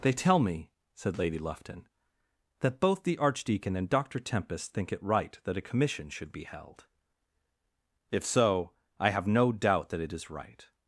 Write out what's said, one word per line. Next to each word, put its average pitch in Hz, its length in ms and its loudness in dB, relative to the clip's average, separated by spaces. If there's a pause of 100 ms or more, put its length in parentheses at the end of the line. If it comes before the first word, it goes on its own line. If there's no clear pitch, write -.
"They 135 120 4
tell 180 260 4
me," 87 320 0 (240)
said - 240 -4
Lady 85 180 0
Lufton, 80 500 -8 (720)
"that 131 180 0
both 190 240 2
the 170 160 -2
archdeacon 110 560 0
and 92 120 -2
Doctor 139 320 0
Tempest - 540 -4
think 98 180 -4
it 107 120 -6
right 98 400 0
that 92 140 -4
a 95 100 -8
commission 120 420 -2
should 76 220 -12
be 76 120 -12
held. - 440 -16 (1200)
If - 160 -2
so, 98 460 2 (260)
I 101 120 2
have 98 180 0
no 120 240 4
doubt 101 380 0
that 87 100 -4
it 80 140 -6
is 80 160 -10
right." - 400 -14 (180)